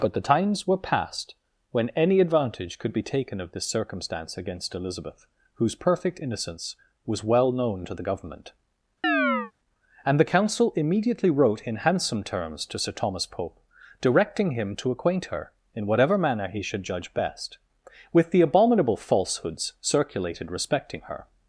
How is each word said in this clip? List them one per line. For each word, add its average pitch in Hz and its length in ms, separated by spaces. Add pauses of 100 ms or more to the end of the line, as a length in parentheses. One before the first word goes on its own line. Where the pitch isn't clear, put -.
But 110 120
the 107 140
times 190 380
were 185 140
past - 560 (340)
when 120 200
any 185 300
advantage 147 600
could 113 120
be 104 120
taken 127 360
of 90 120
this - 160
circumstance 87 680
against 90 380
Elizabeth, 90 540 (260)
whose 113 220
perfect 175 460
innocence 104 560 (280)
was 107 200
well 123 260
known 117 340
to - 80
the 90 160
government; 78 440 (1500)
and 143 140
the 156 120
council 214 440
immediately 190 560
wrote 127 300
in 110 160
handsome - 440
terms 80 440
to - 120
sir 101 140
Thomas 92 340
Pope, - 340 (420)
directing 165 500
him 107 240
to 127 160
acquaint 175 420
her, 78 180 (220)
in 208 120
whatever 127 320
manner 117 320
he 101 100
should 95 240
judge 90 300
best, - 420 (560)
with 165 180
the 180 120
abominable 180 560
falsehoods - 840
circulated 90 680
respecting 87 580
her. 76 180 (220)